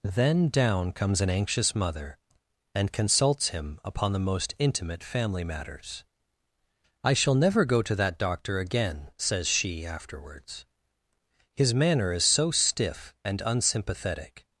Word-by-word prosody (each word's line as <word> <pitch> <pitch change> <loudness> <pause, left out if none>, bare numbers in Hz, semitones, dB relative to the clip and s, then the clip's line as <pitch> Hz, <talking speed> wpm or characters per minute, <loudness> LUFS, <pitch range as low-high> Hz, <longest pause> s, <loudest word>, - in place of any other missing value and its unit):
Then 145 - +2
down 105 -10 +1
comes 100 0 -1
an 100 - +1
anxious 100 +6 +1
mother 75 -8 -5 0.6
and 100 0 -1
consults 135 +6 +3
him 75 -3 -10
upon 100 +1 -3
the 95 -1 -2
most 95 -1 -3
intimate 90 -12 -2
family 105 -8 -4
matters. 80 -3 -10 1.0
'I 130 - +3
shall 135 0 +4
never 195 +10 +4
go 120 -3 +2
to 110 - -3
that 95 -4 -1
doctor 95 +2 -3
again,' 90 -6 -3
says - - -1
she 85 -4 0
afterwards. 80 -2 -13 0.9
'His 135 -4 +3
manner 140 - +2
is 85 -1 0
so 150 - +6
stiff 160 - +1
and 100 0 -4
unsympathetic.' 115 -2 -2
100 Hz, 135 wpm, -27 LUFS, 90-125 Hz, 1.0 s, so